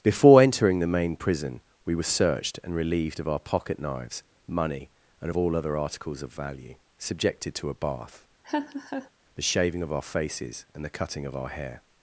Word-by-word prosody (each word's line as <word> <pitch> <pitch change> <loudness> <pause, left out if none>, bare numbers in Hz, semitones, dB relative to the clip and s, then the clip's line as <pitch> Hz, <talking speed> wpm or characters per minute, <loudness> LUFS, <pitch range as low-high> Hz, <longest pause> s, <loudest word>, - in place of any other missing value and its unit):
Before 120 +6 +11
entering 110 -8 +5
the 85 - 0
main 85 -1 0
prison 75 -9 -3 0.2
we 85 - -1
were 85 - -1
searched 80 - +1
and 85 - -8
relieved 80 -1 -2
of 80 - -7
our 75 -1 0
pocket 70 - -4
knives, 65 -4 -7 0.2
money, 80 -5 -4 0.3
and 85 - -7
of 85 - -4
all 85 -2 +1
other 75 -2 -2
articles 75 -1 -6
of 65 -4 -10
value, 70 -3 -11 0.2
subjected - - -3
to - - -4
a - - -6
bath, - - -8 1.1
the - - -9
shaving 90 -2 +1
of 80 -2 -6
our 70 -2 -3
faces, 75 +1 -6
and - - -12
the - - -8
cutting 70 -2 -7
of 70 - -8
our 65 -1 -7
hair. 65 -5 -10
80 Hz, 185 wpm, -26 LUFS, 70-85 Hz, 1.1 s, Before